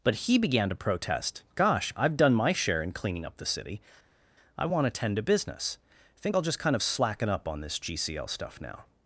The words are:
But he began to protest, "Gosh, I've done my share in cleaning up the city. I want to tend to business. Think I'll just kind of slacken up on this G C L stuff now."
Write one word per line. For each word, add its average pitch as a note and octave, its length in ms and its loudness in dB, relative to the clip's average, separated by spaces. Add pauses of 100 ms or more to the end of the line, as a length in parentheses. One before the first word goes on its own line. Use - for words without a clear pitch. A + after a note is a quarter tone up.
But G#3+ 120 4
he B3 240 4
began B2 300 4
to F#2 60 -2
protest, - 680 -2 (100)
"Gosh, F3 420 2
I've D3+ 220 0
done C#3+ 160 8
my A#2+ 200 4
share E2 280 0
in F2 100 -4
cleaning F2 320 -4
up - 140 -12
the - 80 -12
city. - 360 -6 (760)
I D#3 100 -2
want E3 200 0
to A#2+ 40 2
tend G#2+ 260 -2
to G#2+ 60 0
business. - 560 -2 (400)
Think G#3 180 -2
I'll F#3+ 80 2
just D#3+ 180 -2
kind C#3+ 160 2
of G#2+ 80 -2
slacken A2+ 460 0
up G2 200 -2
on D2+ 120 -6
this D2+ 180 -8
G E2 200 -6
C D#2+ 180 -6
L C#2 120 -6
stuff - 320 -10
now." - 260 -12 (200)